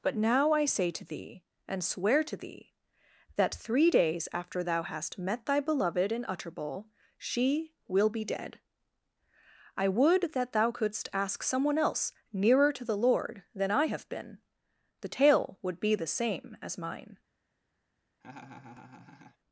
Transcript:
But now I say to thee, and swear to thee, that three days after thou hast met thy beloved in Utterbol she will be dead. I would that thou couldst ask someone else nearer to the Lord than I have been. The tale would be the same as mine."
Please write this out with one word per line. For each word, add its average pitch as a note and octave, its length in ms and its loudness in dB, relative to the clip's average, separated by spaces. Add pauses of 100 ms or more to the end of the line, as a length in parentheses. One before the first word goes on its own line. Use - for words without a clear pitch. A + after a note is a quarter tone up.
But F#3 160 -2
now B3+ 340 2
I D4+ 140 4
say F3+ 260 0
to - 140 -10
thee, C#3+ 380 -10 (240)
and F#3+ 160 -4
swear A3+ 400 2
to G#3+ 140 -6
thee, - 360 -14 (640)
that - 200 2
three C#4+ 340 2
days D#3+ 440 2
after F3+ 300 -4
thou E3 200 0
hast D#3+ 360 -8
met F#3+ 260 -4
thy C#4+ 140 2
beloved G3+ 520 0
in A#3 140 -4
Utterbol E3 640 -8 (300)
she C#4 580 0 (120)
will G3+ 220 4
be G#3+ 160 -2
dead. - 340 -8 (1160)
I G3 100 0
would D4+ 460 4
that B3 200 -2
thou A3+ 180 4
couldst G#3+ 440 -4
ask G3 300 -2
someone C#4+ 340 0
else - 340 0 (220)
nearer B3+ 380 6
to C#4+ 120 -8
the G#3+ 140 -2
Lord G#3+ 460 0 (100)
than G3 180 0
I C4+ 140 2
have A3 260 -4
been. - 300 -10 (640)
The F#3+ 80 -8
tale B3 520 4
would F3+ 200 -4
be G#3+ 140 2
the E3 120 -4
same - 540 -6
as - 160 -10
mine." E3+ 400 -8 (2250)